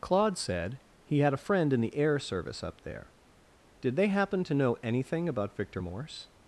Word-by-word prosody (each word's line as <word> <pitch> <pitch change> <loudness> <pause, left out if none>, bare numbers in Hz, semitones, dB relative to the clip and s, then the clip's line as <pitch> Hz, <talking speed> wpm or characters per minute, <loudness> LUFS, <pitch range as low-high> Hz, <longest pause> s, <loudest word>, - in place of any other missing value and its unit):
Claude 195 +1 +3
said 90 - -3 0.2
he 150 - +1
had 145 0 +5
a 135 - -4
friend 180 -8 +3
in 130 -3 +4
the 115 - -2
air 145 0 +3
service 95 - -6
up - - -9
there; - - -12 0.7
did 125 -1 0
they 195 - +5
happen 195 -1 +2
to 170 - -3
know 135 -4 +3
anything 130 +9 -1
about 100 -7 -3
Victor 100 -2 -5
Morse? 95 - -9
140 Hz, 195 wpm, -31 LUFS, 115-170 Hz, 0.7 s, had